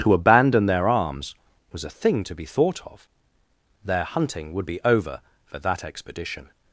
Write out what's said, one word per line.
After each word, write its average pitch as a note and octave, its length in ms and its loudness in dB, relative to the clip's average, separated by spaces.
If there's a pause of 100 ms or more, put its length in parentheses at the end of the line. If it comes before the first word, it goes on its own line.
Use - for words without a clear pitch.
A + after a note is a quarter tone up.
To G#2+ 120 4
abandon A2 520 6
their F#2+ 240 2
arms D#2 460 -2 (360)
was D#2 120 -10
a D#2+ 60 -10
thing D#3 340 -2
to F2 100 -10
be D#2+ 100 -12
thought D#3+ 440 0
of. - 200 -20 (800)
Their F#2 180 0
hunting E2+ 480 -4
would F#2 160 -6
be E2+ 200 -8
over G2 340 2 (260)
for E2+ 140 -14
that F#2 240 -4
expedition. - 640 -12 (260)